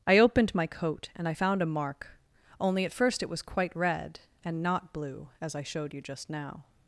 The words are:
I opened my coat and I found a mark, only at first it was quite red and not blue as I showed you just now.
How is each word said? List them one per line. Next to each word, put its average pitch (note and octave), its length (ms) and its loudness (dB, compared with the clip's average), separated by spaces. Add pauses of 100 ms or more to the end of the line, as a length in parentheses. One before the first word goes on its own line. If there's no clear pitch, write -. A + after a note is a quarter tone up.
I F#3+ 100 8
opened A3+ 380 6
my E3 120 2
coat - 480 -4
and E3+ 120 -6
I D#3+ 60 -2
found F#3+ 300 0
a E3+ 60 2
mark, D3 400 -4 (540)
only F#3+ 240 2
at - 80 -6
first B3 300 0
it F3 60 -4
was E3 140 -8
quite - 320 -2
red D#3+ 460 -4 (240)
and E3 180 -4
not F3+ 300 -2
blue D3 360 -8 (120)
as D#3 140 -6
I D3 80 -6
showed D3 300 -6
you C#3+ 80 -12
just - 280 -12
now. D3 360 -10 (220)